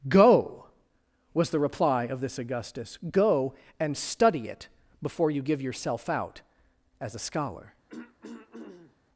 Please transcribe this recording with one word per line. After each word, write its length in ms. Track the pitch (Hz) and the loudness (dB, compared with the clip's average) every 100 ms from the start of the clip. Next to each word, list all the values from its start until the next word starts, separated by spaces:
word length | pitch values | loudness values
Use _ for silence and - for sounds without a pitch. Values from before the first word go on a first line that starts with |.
| 135 | 4
"Go," 580 | 190 226 175 98 - - _ _ _ _ _ _ | 8 10 8 4 -12 -20 _ _ _ _ _ _
was 160 | 160 165 | -2 0
the 100 | 160 | 0
reply 440 | 143 - 165 127 | 0 2 2 2
of 160 | 120 131 | -2 -6
this 180 | 131 - | -8 -8
Augustus, 600 | 120 120 - - 107 - 170 | -8 -8 -8 -12 -14 -12 -2
"go, 420 | 190 214 151 135 - - _ | 2 4 2 0 -8 -20 _
and 160 | 156 139 | -4 -4
study 520 | - - 226 160 104 | -8 2 2 2 -8
it 200 | 101 - _ _ _ | -12 -18 _ _ _
before 280 | 143 - 156 | -10 0 0
you 120 | 147 | 0
give 200 | 135 147 | -2 -2
yourself 480 | 131 123 151 120 - | -2 -6 -6 -6 -4
out 320 | 147 90 - _ _ _ _ _ _ | -4 -6 -12 _ _ _ _ _ _
as 140 | 120 | -12
a 60 | 113 | -10
scholar." 520 | - 160 139 76 104 _ _ - - _ - 233 - 233 214 175 165 _ _ | -8 -6 -6 -10 -18 _ _ -18 -18 _ -20 -20 -20 -20 -20 -20 -20 _ _